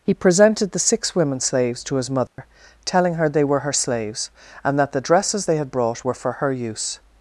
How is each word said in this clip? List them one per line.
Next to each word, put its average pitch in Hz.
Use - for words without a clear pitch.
He 196
presented 208
the 180
six -
women 143
slaves 123
to 139
his 123
mother, 131
telling 180
her 160
they 147
were 143
her 139
slaves, 113
and 143
that 139
the 135
dresses 190
they 160
had 143
brought 120
were 123
for 123
her 139
use. 117